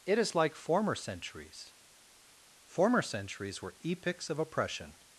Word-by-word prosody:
It 200 +4 +4
is 215 -3 +4
like 160 -3 +4
former 180 +4 +2
centuries. 90 -5 -9 0.9
Former - - +5
centuries 100 -1 -6
were 95 -1 -10
epochs 175 0 -3
of 160 - -2
oppression. 160 0 -2
160 Hz, 125 wpm, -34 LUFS, -, 0.9 s, Former